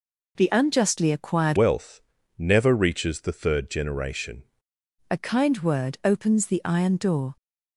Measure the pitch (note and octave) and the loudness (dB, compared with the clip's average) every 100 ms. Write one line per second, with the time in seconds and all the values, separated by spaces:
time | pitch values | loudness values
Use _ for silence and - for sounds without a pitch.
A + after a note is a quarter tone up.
0 | _ _ _ - F3+ A3 D4 C#4 G#3 - | _ _ _ 0 2 4 2 2 0 2
1 | D#3+ D3+ - E3+ D#3 D3+ A2 C2+ - - | 0 0 -2 0 2 4 2 2 -6 -20
2 | _ _ _ - E2+ G#2 B2+ A#2+ F2+ E2+ | _ _ _ -6 2 4 4 4 2 0
3 | E2+ D#2 - - E2+ D2 C#2 D#2+ D2 C#2 | -6 -4 -8 -4 -2 -2 -2 -6 -4 -4
4 | C2+ - - A#1+ - _ _ _ _ _ | -6 -8 -12 -14 -20 _ _ _ _ _
5 | _ F3+ - A#3+ D4 A#3 E3 C#3 C3 - | _ -8 -4 0 0 0 -2 -2 -4 -2
6 | G3 G3+ A3 G#3+ - F3+ F3 E3+ F#3 F#3 | -2 0 2 0 0 -4 -2 0 0 0
7 | G3 D3+ C3 - _ _ _ | 0 -2 -4 -10 _ _ _